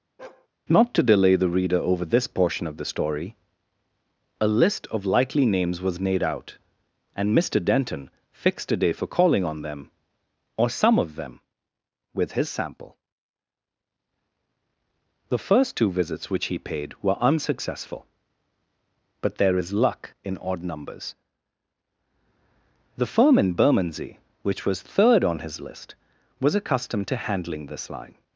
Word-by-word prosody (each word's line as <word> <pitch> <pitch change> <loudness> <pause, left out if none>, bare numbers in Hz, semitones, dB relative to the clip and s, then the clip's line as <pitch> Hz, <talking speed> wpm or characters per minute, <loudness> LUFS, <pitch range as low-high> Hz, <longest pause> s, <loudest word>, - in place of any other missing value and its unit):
Not 240 +1 +6
to - - +4
delay 95 -5 +6
the 95 -1 +1
reader 90 0 +1
over 90 0 0
this 120 +8 +1
portion 90 -2 0
of 75 -1 -7
the - - -7
story, 75 +8 -4 1.0
a 105 - +2
list 120 - +2
of 105 -3 -4
likely 130 +7 +3
names 90 -4 0
was 95 -1 -2
made 95 -1 0
out, - - -4 0.6
and 105 +2 0
Mister 170 - +3
Denton 120 - -1 0.2
fixed - - -2
a - - +2
day - - +2
for - - -5
calling 175 - +3
on 75 -1 -5
them, 75 -2 -9 0.7
or 120 +2 +3
some 225 - +3
of 80 -3 -4
them, 75 -6 -10 0.7
with - - -2
his - - -1
sample. - - -8 2.3
The 125 - +1
first 245 - +3
two 110 -4 +2
visits 90 -2 -4
which - - -1
he - - -4
paid 75 -1 -7
were 100 +4 0
unsuccessful: 145 +4 -1 1.2
but - - -2
there 95 -2 +3
is 95 +3 -2
luck 130 +2 -1
in 95 -1 -5
odd 90 -1 -5
numbers. 75 -5 -8 1.8
The 125 0 0
firm 265 +5 +6
in 95 - +2
Bermondsey 85 -1 +1 0.2
which 100 -1 -3
was 95 -1 -1
third 220 0 +5
on 85 -2 0
his 80 -1 -9
list - - -13 0.5
was 145 +6 +2
accustomed 125 - -2
to 130 -3 -3
handling 85 -7 -4
this - - -9
line. - - -12
95 Hz, 145 wpm, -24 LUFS, 85-125 Hz, 2.3 s, Not